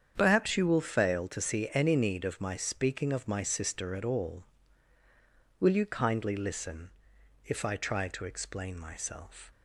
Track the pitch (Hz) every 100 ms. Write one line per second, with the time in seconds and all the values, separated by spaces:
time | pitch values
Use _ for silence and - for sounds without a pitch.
0 | _ - 196 214 - - 180 165 156 -
1 | 95 90 90 - - 110 107 135 156 151
2 | 110 92 92 - 95 92 - - 131 131
3 | 143 135 - 101 98 - 98 - 92 92
4 | 117 127 82 87 - _ _ _ _ _
5 | _ _ _ _ _ _ 185 196 208 -
6 | 120 113 104 101 98 - - 80 85 -
7 | - - - _ - 113 110 101 - 104
8 | 92 - 90 - - 98 92 90 80 80
9 | - - - - - _